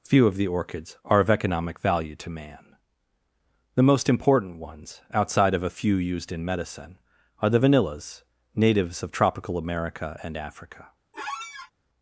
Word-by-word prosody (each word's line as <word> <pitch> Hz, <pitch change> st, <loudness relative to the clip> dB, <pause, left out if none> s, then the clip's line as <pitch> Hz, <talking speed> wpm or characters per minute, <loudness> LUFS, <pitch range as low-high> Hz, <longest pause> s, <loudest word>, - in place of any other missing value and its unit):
Few 135 Hz, -4 st, +6 dB
of 100 Hz, -, -1 dB
the 100 Hz, +1 st, -1 dB
orchids 90 Hz, -1 st, -6 dB
are 105 Hz, -1 st, +5 dB
of 100 Hz, -, -1 dB
economic 85 Hz, -6 st, 0 dB
value 80 Hz, -3 st, -1 dB
to -, -, -12 dB
man. 75 Hz, -3 st, -15 dB, 1.0 s
The 125 Hz, -, +5 dB
most 140 Hz, 0 st, +5 dB
important 120 Hz, -9 st, +2 dB
ones, 80 Hz, -1 st, -15 dB
outside 95 Hz, -1 st, +3 dB
of 90 Hz, -1 st, -1 dB
a 90 Hz, -, -2 dB
few 100 Hz, +4 st, -1 dB
used 90 Hz, -1 st, -4 dB
in 85 Hz, -2 st, -7 dB
medicine, 85 Hz, -2 st, -7 dB, 0.4 s
are 105 Hz, -, +3 dB
the 120 Hz, +2 st, +4 dB
vanillas, 130 Hz, -, +2 dB, 0.3 s
natives 100 Hz, -6 st, +2 dB
of -, -, -8 dB
tropical 90 Hz, -, 0 dB
America 85 Hz, -2 st, -6 dB
and 80 Hz, -2 st, -9 dB
Africa. 75 Hz, -1 st, -13 dB
90 Hz, 150 wpm, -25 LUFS, 80-105 Hz, 1.0 s, Few